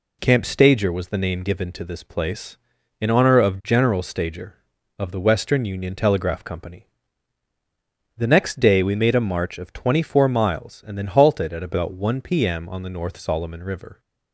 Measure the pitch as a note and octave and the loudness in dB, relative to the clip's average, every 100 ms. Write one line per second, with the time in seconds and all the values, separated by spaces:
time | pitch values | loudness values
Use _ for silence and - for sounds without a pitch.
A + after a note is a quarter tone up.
0 | _ _ - B2 - - C#3 B2 G2 F2 | _ _ 2 2 0 4 6 6 0 -2
1 | F2+ G2 F#2 F2+ F#2 F#2+ F2+ - F2 F2 | -4 -4 -2 -2 -4 -4 -4 -8 -10 -10
2 | - - E2 F2+ - - _ _ _ _ | -8 -4 -4 -6 -12 -20 _ _ _ _
3 | A2 A#2 C3 B2+ G2+ G2 - A#2+ C3 F#2 | 0 2 6 6 4 -2 0 2 2 0
4 | - - E2 D#2+ - _ _ _ _ - | -4 -4 -4 -6 -16 _ _ _ _ -8
5 | F#2+ F#2+ G2+ A2 - C#3+ G#2+ F#2+ F#2 F#2+ | -6 0 2 2 0 -2 -2 -6 -6 -2
6 | A2 G2 F2 D2+ - E2 F2 F#2 _ _ | 0 2 0 -6 -10 -12 -12 -18 _ _
7 | _ _ _ _ _ _ _ _ _ _ | _ _ _ _ _ _ _ _ _ _
8 | _ - A#2 D#3+ - - A#2+ F#2+ F#2+ G2+ | _ -6 2 2 2 2 4 4 2 2
9 | A2+ B2 G#2+ F2 F2+ - F2+ - B2 D3+ | 2 2 0 -2 -4 -6 -14 -4 0 0
10 | D#3+ C#3+ C3+ A#2+ G#2+ D#2 - - - G2+ | 2 2 2 2 0 -2 -8 -18 -10 -8
11 | G2 C3 D3 - E2 E2+ F2+ F2+ E2+ F2+ | 0 6 4 4 -6 -4 -4 -2 -4 -2
12 | G2+ C3 - F3 G2+ E2 F2 F#2 F#2 F2+ | -2 -2 -2 0 0 -2 -8 -8 -8 -6
13 | E2+ - - D#2+ E2 E2 F#2 F#2 - - | -8 -6 -4 -4 -4 -8 -8 -10 -12 -20
14 | _ _ _ | _ _ _